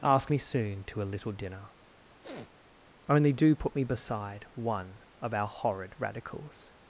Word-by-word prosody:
Ask 135 Hz, +1 st, +5 dB
me 145 Hz, -, +4 dB
soon 105 Hz, -7 st, -1 dB
to 105 Hz, -, -6 dB
a -, -, -1 dB
little 100 Hz, +2 st, -5 dB
dinner, 95 Hz, -1 st, -10 dB, 1.4 s
only 145 Hz, 0 st, +7 dB
do 155 Hz, +4 st, +7 dB
put -, -, -3 dB
me 140 Hz, -2 st, +1 dB
beside 110 Hz, -5 st, -3 dB
one 105 Hz, -4 st, -4 dB, 0.2 s
of 120 Hz, -1 st, -4 dB
our 105 Hz, 0 st, +1 dB
horrid 95 Hz, -2 st, -3 dB
Radicals. -, -, -8 dB
110 Hz, 150 wpm, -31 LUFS, 100-135 Hz, 1.4 s, only